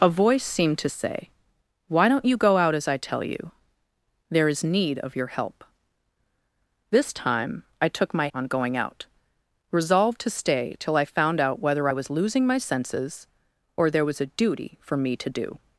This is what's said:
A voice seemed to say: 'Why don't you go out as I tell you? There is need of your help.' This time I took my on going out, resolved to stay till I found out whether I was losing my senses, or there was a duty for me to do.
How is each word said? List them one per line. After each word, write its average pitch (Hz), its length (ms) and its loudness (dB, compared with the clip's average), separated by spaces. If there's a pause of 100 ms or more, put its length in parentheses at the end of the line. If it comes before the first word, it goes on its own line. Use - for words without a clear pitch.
A 180 60 6
voice 214 340 2
seemed 156 360 0
to 147 100 -4
say: - 400 -6 (580)
'Why 170 220 4
don't 269 160 2
you 254 100 4
go 202 220 4
out 170 160 4
as 151 140 -2
I 139 100 0
tell - 260 -4
you? - 280 -8 (800)
There 160 180 4
is 147 140 -2
need 165 340 0
of - 180 -10
your 127 120 -2
help.' - 360 -6 (1300)
This 262 240 2
time - 520 -4 (140)
I 160 80 2
took - 240 -2
my 151 240 0
on 131 140 -6
going 127 280 -2
out, - 300 -6 (640)
resolved 185 520 2
to 220 80 -4
stay - 500 -2
till 156 160 -2
I 147 80 2
found 160 340 0
out 135 220 0
whether 143 280 0
I 139 60 2
was 135 180 -4
losing 214 360 0
my 254 120 0
senses, 131 680 -4 (480)
or 165 140 2
there 151 160 2
was 147 160 -4
a 135 60 -2
duty - 520 -2
for - 160 -6
me 131 220 -2
to - 100 -8
do. - 320 -6 (180)